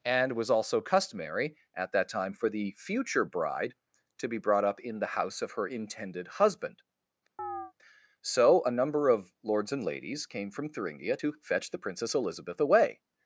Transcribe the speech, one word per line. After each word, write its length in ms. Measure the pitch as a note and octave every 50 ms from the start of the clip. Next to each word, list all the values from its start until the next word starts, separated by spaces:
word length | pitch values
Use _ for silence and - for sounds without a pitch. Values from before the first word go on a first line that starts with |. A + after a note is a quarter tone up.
| _
And 300 | B2 B2+ B2+ C3 C3+ B2
was 160 | A2+ A2+ A2
also 320 | B2 A2 G#2+ - - A2
customary 720 | G#2 - F#3+ G3 - - - F#2+ D#2+ D2+ E2 G#2 C3 D#3+ D#3+ _ _ _ _
at 160 | - F#2+ F#2+
that 180 | - G2 F#2+ -
time 240 | - G#2+ F#2+ G2 G2+
for 160 | - - A2
the 260 | G#2+ G#2+ G#2 G2 -
future 480 | - - - G3+ B3+ C4 - - C3 G2+
bride 500 | E2 - F2+ D#2+ C#2+ C#2 C#2+ F#2+ B2+ - _ _ _ _ _ _ _ _
to 100 | - -
be 100 | A#2+ A#2
brought 280 | A2 - G#2 G2+ G2+ G2+
up 140 | G2+ G2+ -
in 200 | - A#2+ A2 G#2+
the 80 | G2+
house 340 | - - G#2 F2 F#2 - -
of 120 | A2+ G#2 -
her 140 | - G2+
intended 600 | F2+ C3 A2+ A2 G#2 - - G#2+ F#2 E2+ F2+ F2
husband, 540 | - - - G3+ G#3+ - - - - - _ _ _ _ _ _ _ _ _ _ _ _ - - F#4+ G4 G4 F#4+ F#4 _ _ - - - - _ _ _ _ -
so 360 | - - C3 A#2+ C3 E3+ F3+ D#3
a 60 | B2+
number 400 | A#2+ A#2+ C3 D3+ D3 D3 D3 C3+
of 240 | A#2 G#2 F#2 - _ _
lords 280 | - G#2+ G#2+ G#2 G#2 G#2
and 140 | C#3 C#3 G#2+
ladies 420 | E2 C#2+ C2+ B1+ E2+ C3 - -
came 240 | - - A2 G2+ G2+
from 200 | G2+ - C#3+ D3+
Thuringia 480 | - C3+ G2+ E2 D2 C2+ C#2+ G2+ C3
to 180 | - - D3 D3 _
fetch 300 | _ - F2+ - - -
the 80 | - F2+
Princess 340 | - G2+ F2+ - A#2 A2+ -
Elizabeth 460 | C#3+ A#2+ F2+ D#2+ F2 D#2+ F2 F2 -
away. 400 | D3+ C#3 F#3 A3+ - - G#2+ _ _ _ _ _ _